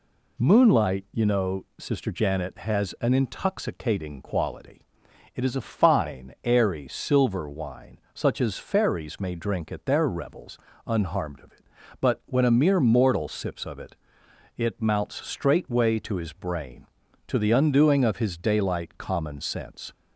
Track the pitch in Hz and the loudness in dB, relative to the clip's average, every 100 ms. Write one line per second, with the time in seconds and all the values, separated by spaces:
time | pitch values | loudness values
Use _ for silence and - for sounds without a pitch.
0 | _ _ _ - 123 220 247 127 101 98 | _ _ _ 0 4 6 8 6 4 0
1 | - - 107 101 95 95 - - - 104 | -4 0 2 2 0 -4 -8 -20 -8 -4
2 | - 90 101 95 90 - 113 104 101 - | -4 0 0 0 -2 -6 -2 -2 -2 -4
3 | 120 131 135 - 190 - - - 120 98 | 0 0 0 -2 -6 -4 -10 -4 -2 -2
4 | 78 69 - 95 73 60 - - _ _ | -4 -10 -4 -2 -2 -6 -18 -20 _ _
5 | _ - - - 127 131 - - 170 135 | _ -20 -14 -4 -4 -4 -10 2 4 4
6 | 76 65 64 - 120 123 107 80 69 - | 0 -8 -16 -8 0 2 2 -2 -10 -12
7 | - 143 127 92 73 73 73 64 - - | 0 2 2 -2 -6 -8 -10 -10 -18 -20
8 | _ - 143 - 120 - - 202 208 92 | _ -2 -2 0 -2 -4 -2 0 0 -2
9 | 78 - 92 87 101 92 80 90 - 147 | -6 -6 -4 -4 -2 -4 -4 -8 0 0
10 | 147 85 64 - - - _ - - 113 | 0 -2 -8 -14 -18 -20 _ -16 -2 -2
11 | 87 95 76 71 - _ _ _ - - | 0 -4 -6 -10 -20 _ _ _ -20 -2
12 | 127 117 - 127 123 120 160 190 123 120 | 0 0 -2 0 4 4 4 4 4 4
13 | 131 98 76 - 104 - 82 69 69 - | 4 2 -4 -6 -8 -8 -12 -10 -14 -16
14 | _ _ _ _ _ - 117 - 110 104 | _ _ _ _ _ -4 -4 0 0 0
15 | 104 - - - 139 165 - 123 117 113 | -2 -10 -12 -2 2 2 0 0 2 0
16 | - 95 82 - 90 87 67 - - _ | -2 -4 -4 -8 -6 -6 -6 -16 -20 _
17 | _ _ - 123 107 120 156 135 151 143 | _ _ -4 0 2 4 4 4 4 4
18 | 120 104 110 85 110 107 98 87 85 _ | 2 0 -4 -2 0 2 0 -2 -6 _
19 | - 90 76 71 - 87 60 - - _ | -4 -2 -2 -8 -8 -8 -10 -16 -18 _
20 | _ | _